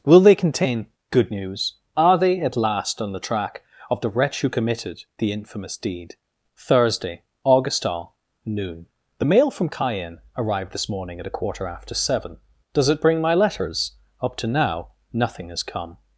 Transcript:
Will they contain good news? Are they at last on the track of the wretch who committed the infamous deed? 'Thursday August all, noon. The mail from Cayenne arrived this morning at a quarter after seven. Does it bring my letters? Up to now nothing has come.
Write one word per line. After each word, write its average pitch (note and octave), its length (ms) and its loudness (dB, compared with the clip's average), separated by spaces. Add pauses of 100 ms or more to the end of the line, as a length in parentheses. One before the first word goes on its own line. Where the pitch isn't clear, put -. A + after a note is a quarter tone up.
Will D#3+ 160 10
they F#3+ 160 10
contain C3+ 520 -2 (240)
good A#2+ 200 4
news? G2 460 -6 (220)
Are F3 200 6
they F#3 240 2
at C#3 140 -4
last G#2+ 460 -2
on G#2 100 -4
the F#2+ 80 -6
track - 440 -4 (280)
of - 100 0
the A#2 80 -2
wretch B2+ 320 -2
who C3+ 80 0
committed A2+ 540 -4 (160)
the G#2 140 0
infamous G#2 440 -10
deed? F2 380 -8 (420)
'Thursday A2+ 640 0 (200)
August C3 420 2
all, E2+ 300 -4 (300)
noon. F#2+ 420 -6 (320)
The B2+ 60 -2
mail A#3 260 4
from - 180 -4
Cayenne F#2+ 500 -6 (180)
arrived G2+ 360 -2
this - 160 -8
morning F2+ 300 -8
at F2+ 80 -10
a - 40 -8
quarter F#2+ 360 -6
after - 280 -12
seven. A2 420 -4 (360)
Does C#3 160 4
it D#3 120 2
bring D#3+ 200 4
my E3 140 0
letters? E3+ 600 -2 (240)
Up B2 160 -4
to A#2+ 100 -6
now A2+ 420 -2 (240)
nothing A#2 360 -4
has E2+ 140 -8
come. E2+ 340 -10 (220)